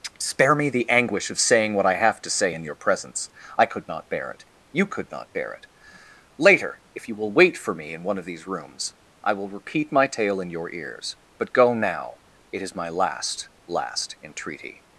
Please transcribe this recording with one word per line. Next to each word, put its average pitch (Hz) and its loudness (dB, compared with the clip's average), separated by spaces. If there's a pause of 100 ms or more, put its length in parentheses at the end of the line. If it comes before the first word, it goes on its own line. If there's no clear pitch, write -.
(180)
"Spare 147 4
me 147 0
the 123 0
anguish 117 2
of 95 -4
saying 110 4
what 98 2
I 95 4
have 104 2
to 85 -10
say 90 0
in 82 -8
your 73 -8
presence. - -2 (280)
I 117 8
could 98 -8
not 80 -10
bear 67 -4
it. - -18 (260)
You 190 2
could - -8
not 62 -12
bear 57 -4
it. - -16 (720)
Later, 160 4 (160)
if - -14
you 110 -8
will 107 -4
wait 170 6
for 101 -6
me 80 -10
in 82 -12
one 98 -2
of 90 -8
these 82 -10
rooms, 73 -8 (320)
I 107 2
will 98 -4
repeat 123 -6
my 135 6
tale 101 0
in 90 -6
your 82 -6
ears, 71 -10 (200)
but 107 -4
go 123 8
now. 87 -2 (320)
It 95 -6
is 95 -8
my 87 -4
last 85 -2 (200)
last 78 -4
entreaty." 76 -14 (160)